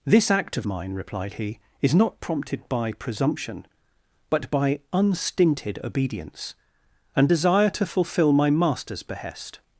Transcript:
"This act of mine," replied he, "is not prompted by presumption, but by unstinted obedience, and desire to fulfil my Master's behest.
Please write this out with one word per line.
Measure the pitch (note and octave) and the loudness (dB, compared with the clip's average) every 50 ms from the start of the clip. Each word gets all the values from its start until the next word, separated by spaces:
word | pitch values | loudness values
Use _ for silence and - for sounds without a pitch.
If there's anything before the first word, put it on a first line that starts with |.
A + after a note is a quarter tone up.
| _ | _
"This | C#3 F3 A3+ G#3+ - | 6 4 4 6 4
act | G3+ G3 G3 - - | 2 0 0 -2 -6
of | - G2 | -4 -4
mine," | G2+ G2 F2+ F2 F#2+ F#2+ | -4 -4 -4 -4 -6 -6
replied | F#2+ F#2 - - F#2+ F#2+ G2+ - | -6 -6 -6 -6 -6 -6 -6 -6
he, | - A2 G#2 G#2+ _ _ _ _ _ | -6 -6 -6 -8 _ _ _ _ _
"is | - B2 C#3 | 0 4 4
not | F#3 A3+ G3+ - _ | 4 4 2 -2 _
prompted | - - E3 D3 - - - A2 - | -6 -4 -4 -4 -4 -6 -8 -8 -4
by | _ C3 A#2+ A#2 A2+ | _ -4 -2 -2 -4
presumption, | G#2+ _ - C3+ A2 - C#3 C#3 - - - - G2+ E2 - _ _ _ _ _ _ _ _ _ _ _ _ _ | -6 _ -8 -8 -4 0 0 0 0 -2 -8 -10 -10 -12 -14 _ _ _ _ _ _ _ _ _ _ _ _ _
but | D#3 D3+ - - | -2 -2 -2 -2
by | - C#3 C#3 C#3 C#3+ C#3+ _ _ | -2 0 2 0 0 -2 _ _
unstinted | - F3+ G3+ G3+ F#3 - - - - - F3+ E3 D3 D3 - G#2 G2+ - - | 0 0 2 2 0 -2 -6 -6 2 2 4 4 4 0 -4 -8 -6 -6 -8
obedience, | A#2+ G2+ C3+ C3+ B2 - F#2 D#2 - _ - - - - _ _ _ _ _ _ _ _ _ _ _ _ | -4 -2 -2 -2 -2 -4 -8 -10 -12 _ -14 -16 -16 -16 _ _ _ _ _ _ _ _ _ _ _ _
and | C#3 C#3 | 2 4
desire | C#3+ F3 D#3 D#3+ F3+ F3+ G3+ G#3 G#3 | 4 4 2 4 4 4 4 4 2
to | - - G3+ | 2 -2 -4
fulfil | - - F#3+ E3+ - - - E3 D3+ | -2 0 -2 -2 0 2 2 4 4
my | C#3+ C#3+ D3 D3 | 4 4 4 4
Master's | D3 D#3+ F3 D#3+ C3+ - - - G#2 - - | 4 4 2 0 0 -2 -6 -10 -10 -10 -8
behest. | - G2 - - F2 E2 - - - - - _ _ _ | -10 -10 -8 -8 -10 -10 -12 -16 -16 -16 -20 _ _ _